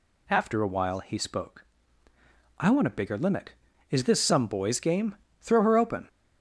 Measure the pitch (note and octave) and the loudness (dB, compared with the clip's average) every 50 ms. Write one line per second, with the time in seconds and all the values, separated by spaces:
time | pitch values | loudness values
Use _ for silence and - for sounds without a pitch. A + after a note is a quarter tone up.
0 | _ _ _ _ _ - G3+ G#3 - - - G#2+ G#2+ G2 F#2 F#2+ F#2 F#2 F#2 F#2+ | _ _ _ _ _ -2 -2 -2 -2 -2 -2 -2 -2 -2 0 -2 -2 -2 -2 -6
1 | - - - G2+ - - - F#2+ E2+ - _ - _ _ _ _ _ _ _ _ | -8 -8 -8 -6 -6 -6 -6 -8 -8 -8 _ -20 _ _ _ _ _ _ _ _
2 | _ _ _ _ _ _ _ _ _ _ _ _ D3 F#3+ B3+ D4 G#3+ C3 - - | _ _ _ _ _ _ _ _ _ _ _ _ 0 2 2 4 2 0 0 -4
3 | G2+ - G#2 G2+ D3 G3 F#3+ G#2+ - - - _ _ _ _ _ _ _ - C3+ | -4 -4 -2 -2 0 -2 -2 -2 -6 -12 -20 _ _ _ _ _ _ _ -2 -2
4 | B2+ - A3 - - - F3 C#3+ A#2+ G#2 A2 G2 F#2+ G#2+ A#2+ - - E3 E3+ F#3+ | 2 2 2 2 2 2 2 2 2 0 -2 -2 -2 -2 -2 -2 -2 -2 -2 0
5 | A3 G#3+ - _ _ _ _ _ - - A3+ A#3 G3+ A3 A3 A3+ A#3 A#3 - F2 | -2 -4 -6 _ _ _ _ _ -2 2 2 4 4 4 4 4 2 0 -4 -10
6 | - - _ _ _ _ _ _ | -10 -14 _ _ _ _ _ _